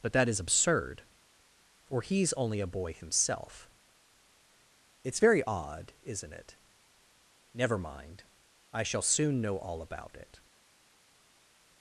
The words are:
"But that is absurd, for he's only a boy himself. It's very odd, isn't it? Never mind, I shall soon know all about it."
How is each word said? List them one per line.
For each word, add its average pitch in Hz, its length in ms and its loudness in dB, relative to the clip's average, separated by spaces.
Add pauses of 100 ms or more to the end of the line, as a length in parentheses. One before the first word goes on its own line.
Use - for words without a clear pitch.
"But 113 120 -4
that 123 160 6
is 107 100 0
absurd, 92 640 2 (800)
for 127 180 -2
he's 190 320 0
only 110 260 0
a 98 80 -2
boy 87 260 -4
himself. - 760 -2 (1300)
It's 131 160 -4
very 214 280 8
odd, 80 480 -4 (100)
isn't 95 300 -8
it? - 220 -18 (1000)
Never 117 240 2
mind, 78 460 -10 (500)
I 113 100 -2
shall 107 200 0
soon 147 380 2
know 104 180 0
all 85 220 -6
about - 360 -12
it." - 240 -20 (1400)